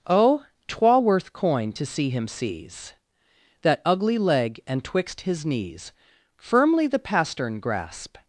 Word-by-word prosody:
Oh! 240 +11 +5 0.2
'twa 235 +3 +5
worth 200 -7 +1
coin 130 - -1
to 145 - -6
see 135 +1 -3
him 125 -3 -4
seize 115 -8 -9 0.7
That - - +2
ugly 210 +6 +2
leg, 130 - +1
and 130 0 -4
'twixt 185 -2 -4
his 175 -4 -4
knees 95 - -6 0.4
Firmly 300 +6 +3
the 275 -1 -1
pastern 155 - -2
grasp. 100 -8 -7
160 Hz, 140 wpm, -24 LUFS, -, 0.7 s, Oh